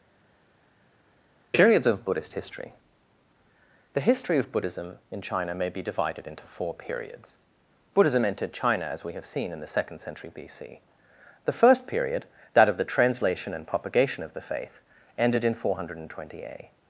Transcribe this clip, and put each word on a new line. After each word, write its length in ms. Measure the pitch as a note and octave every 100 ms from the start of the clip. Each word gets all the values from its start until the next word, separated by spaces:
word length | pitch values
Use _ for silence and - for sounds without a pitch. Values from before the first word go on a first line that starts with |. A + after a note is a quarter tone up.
| _ _ _ _ _ _ _ _ _ _ _ _ _ _ _
Periods 320 | - G#3 G3 B2+
of 160 | G2
Buddhist 300 | F#2+ F2+ -
History 400 | F#2+ - - - - _ _ _ _ _ _ _ _ _ _ _
The 80 | C#3+
history 360 | D3+ B3+ - D#3
of 140 | A#2+
Buddhism 440 | A2 F#2 F2 F2 - _
in 120 | G#2+
China 340 | - G2 F2
may 140 | F2+ F#2
be 120 | F#2
divided 460 | F#2 F#2+ D#2+ - D#2
into 160 | D#2
four 280 | - - F2
periods. 640 | D#2+ - B1+ A1 - - - _ _ _ _ _
Buddhism 320 | - E3 B2
entered 260 | G#2+ F#2+ F#2
China, 320 | - B2 G#2+
as 220 | D#2 D#2+
we 80 | E2+
have 120 | E2+
seen, 280 | - C#3+ G2+
in 80 | D#2+
the 60 | -
second 320 | - - E2
century 300 | - D#2 E2
B 140 | D#2+ D2
C 340 | - - - _ _ _ _ - _
The 120 | - -
first 300 | A#3+ B3+ -
period, 380 | F#2 C#2 D#2+ - - -
that 120 | - G#2+
of 80 |
the 160 | F2+ F#2+
translation 600 | - B2 B2 G2+ F2+ -
and 120 | E2
propagation 560 | D#2+ - - A#2 C#3 -
of 120 | D#2
the 80 | D#2
faith, 400 | - B1+ - - _ _ _ -
ended 280 | A#2+ A#2+
in 80 | A#2
four 240 | A2+ G#2 F#2
hundred 320 | E2+ E2 D#2+
twenty 340 | - D#2 E2+
A. 320 | - - - _